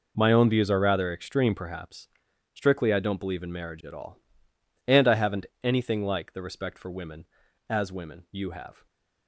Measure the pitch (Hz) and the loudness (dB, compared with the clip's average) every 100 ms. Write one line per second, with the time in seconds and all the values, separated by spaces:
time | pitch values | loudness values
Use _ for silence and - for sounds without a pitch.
0 | _ 107 110 117 120 110 101 95 98 98 | _ 2 6 6 6 4 2 2 2 2
1 | 90 85 - 139 123 101 87 82 82 - | -2 -6 -4 0 0 0 -8 -12 -14 -20
2 | - _ _ _ _ - 139 139 117 101 | -20 _ _ _ _ 0 2 2 2 2
3 | 101 95 95 92 87 87 85 80 76 76 | 0 -2 -4 -6 -6 -8 -10 -12 -14 -14
4 | - - _ _ _ _ _ _ - 139 | -14 -16 _ _ _ _ _ _ 4 6
5 | 127 110 107 98 - _ 123 127 120 107 | 6 4 0 -2 -8 _ -2 -2 0 -2
6 | 101 92 82 95 92 - 92 - 95 90 | -2 -4 -6 -12 -12 -8 -10 -10 -12 -10
7 | 82 78 - _ _ _ _ 110 98 92 | -10 -14 -20 _ _ _ _ -4 -2 -6
8 | 82 73 _ 95 95 85 60 - _ _ | -12 -14 _ -8 -8 -8 -14 -20 _ _
9 | _ _ | _ _